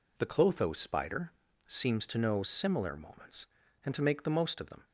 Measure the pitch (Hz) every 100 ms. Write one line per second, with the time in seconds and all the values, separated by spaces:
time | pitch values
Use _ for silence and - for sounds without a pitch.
0 | _ _ 117 - 185 - 90 - - 78
1 | 71 - 170 _ _ _ - - 127 113
2 | - 117 113 104 98 - 196 170 90 73
3 | 78 - - - - _ _ _ - 139
4 | 143 147 - 160 165 - - 71 -